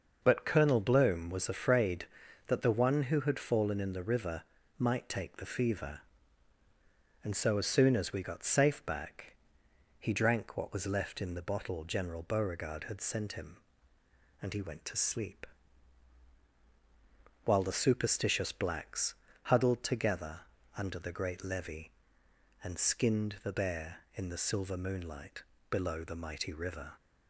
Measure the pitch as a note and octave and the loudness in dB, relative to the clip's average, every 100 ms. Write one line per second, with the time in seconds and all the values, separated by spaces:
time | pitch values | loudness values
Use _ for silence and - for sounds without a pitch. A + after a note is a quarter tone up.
0 | _ _ - - - D#3 D3+ A#2+ G2 C3 | _ _ 4 4 4 6 6 6 6 6
1 | B2 E2+ E2+ F#2 - F#2+ - B2+ G#2 F2 | 6 4 -2 -4 -4 -2 4 4 4 0
2 | - - - - - B2 B2 G#2+ B2 C#3+ | -6 -16 -20 -20 -2 2 4 4 4 4
3 | B2+ D3+ C3+ C#3 - A2+ G#2 G2+ G2 F#2 | 2 0 0 -2 0 2 2 0 -2 -2
4 | F#2 A#2+ F#2+ E2 - _ _ - B2 B2 | 0 0 0 -6 -8 _ _ -2 0 0
5 | - - F2+ - F2 - A#2+ G2 C#2+ D2 | -4 -6 -6 -10 -8 -2 0 0 -6 -10
6 | - _ _ _ _ _ _ _ _ _ | -18 _ _ _ _ _ _ _ _ _
7 | _ _ G#2+ G#2 A#2 G#2 F#2+ - C3 A#2+ | _ _ -4 0 2 2 2 6 6 6
8 | F2 G2 F2+ E2+ - - C#3+ C#3+ - D2+ | 0 -4 -6 -8 -2 4 4 2 -6 -6
9 | D#2 - - _ _ _ _ _ _ _ | -6 -14 -20 _ _ _ _ _ _ _
10 | - G#2 A2+ A#2 - - - G2+ G2 G2 | -4 2 2 2 -2 -8 -6 -6 -2 -2
11 | F#2 - F#2+ F2 E2+ G2 - E2+ D#2+ G#2 | -2 -6 -4 -4 -2 -4 -4 -8 -4 -4
12 | F2+ E2 D#2+ A2 G#2 E2+ D#2 D#2 - G#2 | -4 -6 -2 -2 0 -4 -8 -8 -8 -8
13 | - A2 G#2 - D#2+ E2+ _ _ _ _ | -6 -6 -6 -8 -12 -18 _ _ _ _
14 | _ _ _ _ G2+ G#2 F#2+ D2+ - - | _ _ _ _ -6 -4 -6 -10 -8 -4
15 | - - G2 - - - _ - - - | -2 -2 -6 -8 -18 -18 _ -20 -20 -20
16 | - - - - _ _ _ _ _ _ | -20 -20 -20 -20 _ _ _ _ _ _
17 | - _ - _ - G2+ F#2+ - - B2+ | -20 _ -20 _ 4 4 4 2 2 2
18 | A#2 - G#2+ - F#2 - F#2 D#2+ - - | 2 0 0 0 -4 -2 -2 -2 -6 -6
19 | - - _ - - B2 B2+ A#2+ - A#2 | -6 -6 _ -16 2 4 6 2 -2 0
20 | A2 F2+ D#2 D#2+ - _ _ - G2 F2+ | 0 -2 -6 -12 -18 _ _ -6 -6 -4
21 | E2+ E2+ F#2 F2+ F#2+ F#2 E2+ D#2 - _ | -8 -4 -6 -4 -6 -6 -6 -12 -14 _
22 | _ _ _ _ _ _ F#2 F2+ - - | _ _ _ _ _ _ -8 -2 -2 2
23 | A#2 G#2+ G#2+ G#2 - F#2+ F#2+ E2 D#2+ F2 | 2 2 -2 -4 -6 -2 -2 -4 -8 -14
24 | _ - F#2 E2+ - G#2 F#2 F2+ F#2 F#2+ | _ -10 -8 -6 -4 -4 -4 -4 -4 -4
25 | E2+ C#2+ C#2 - - _ _ F#2+ F2+ D#2+ | -6 -10 -12 -16 -18 _ _ -2 -2 -4
26 | E2 E2 D#2+ D2 - D#2 F2 D#2+ D2+ - | -8 -8 -8 -8 -8 -6 -6 -6 -12 -16
27 | _ _ | _ _